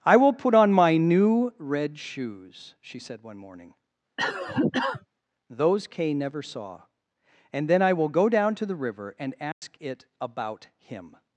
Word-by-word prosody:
I 220 Hz, -, +9 dB
will 275 Hz, +3 st, +6 dB
put 255 Hz, -2 st, 0 dB
on 215 Hz, -2 st, +7 dB
my 170 Hz, -4 st, +6 dB
new 210 Hz, +9 st, +3 dB
red 145 Hz, 0 st, -5 dB
shoes," 100 Hz, -11 st, -12 dB
she -, -, -16 dB
said 110 Hz, -, -15 dB
one 110 Hz, -2 st, -18 dB
morning;" 95 Hz, -3 st, -21 dB, 1.8 s
those 190 Hz, +7 st, 0 dB
Kay 160 Hz, -6 st, -4 dB
never 145 Hz, +1 st, -5 dB
saw; 100 Hz, -11 st, -13 dB, 0.7 s
and 145 Hz, +3 st, -4 dB
then 180 Hz, +2 st, +4 dB
I 185 Hz, -1 st, +4 dB
will 160 Hz, -3 st, 0 dB
go 175 Hz, +8 st, +2 dB
down 215 Hz, -2 st, +2 dB
to 215 Hz, +1 st, -6 dB
the 195 Hz, -2 st, -6 dB
river 105 Hz, -, -9 dB
and 135 Hz, -2 st, -8 dB
ask 150 Hz, +1 st, -11 dB
it 135 Hz, -5 st, -12 dB
about 115 Hz, -3 st, -9 dB
him! -, -, -18 dB
150 Hz, 160 wpm, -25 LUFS, 125-195 Hz, 1.8 s, I